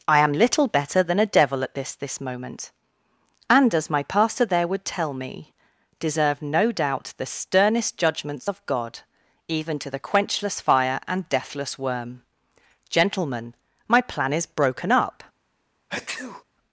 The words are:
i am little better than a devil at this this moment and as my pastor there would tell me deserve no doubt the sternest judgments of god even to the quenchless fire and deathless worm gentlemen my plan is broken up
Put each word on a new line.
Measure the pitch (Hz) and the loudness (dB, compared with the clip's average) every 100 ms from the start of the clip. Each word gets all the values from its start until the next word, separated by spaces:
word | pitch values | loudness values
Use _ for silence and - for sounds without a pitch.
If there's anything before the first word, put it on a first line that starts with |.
| - | 4
i | 151 | 4
am | 151 | 4
little | 147 240 - 277 | 4 2 4 2
better | 143 143 185 | 0 2 0
than | 170 180 | 2 2
a | |
devil | 214 180 139 131 | 4 4 4 2
at | 131 | -4
this | 143 131 | -6 -8
this | - 139 - | -8 -10 -8
moment | 135 123 127 117 - _ _ _ _ _ _ _ _ | -8 -8 -10 -12 -16 _ _ _ _ _ _ _ _
and | 262 254 | 2 2
as | 165 - | 0 -2
my | 147 | -4
pastor | 143 196 220 - | -2 0 0 0
there | 226 175 170 | 0 0 0
would | 190 | -4
tell | - - 156 | -6 -4 -4
me | 131 131 - 160 _ _ _ _ _ | -4 -8 -12 -16 _ _ _ _ _
deserve | 160 160 151 143 | -4 2 0 0
no | 147 156 226 | -2 2 2
doubt | 185 143 139 - - | 0 -2 -4 -8 -10
the | |
sternest | 131 - - 185 202 233 - - | -8 -8 0 4 4 2 -2 0
judgments | 165 156 147 151 - | 0 0 -8 -6 -6
of | 190 - | -6 -4
god | 131 117 - _ _ _ _ - | -4 -4 -10 _ _ _ _ -6
even | 160 156 151 | -4 -2 -6
to | 143 | -6
the | 139 | -10
quenchless | - 202 240 - 208 - | 0 2 2 -4 -4 -2
fire | - 131 127 131 - | 4 4 4 -2 -4
and | 185 170 | -6 -2
deathless | 127 - 143 139 - | -2 -2 -8 -8 -4
worm | 135 123 120 123 _ _ _ _ _ _ _ | -4 -4 -6 -12 _ _ _ _ _ _ _
gentlemen | 165 185 190 156 123 117 _ _ _ - | 2 2 2 -2 -4 -8 _ _ _ 2
my | 240 | 2
plan | 247 - 135 | 2 -2 0
is | 156 | 0
broken | - - 139 - 180 | -2 2 2 2 0
up | 247 131 _ - _ _ _ _ _ _ - - - 254 185 _ _ _ | 2 2 _ -20 _ _ _ _ _ _ -12 -10 -12 -12 -16 _ _ _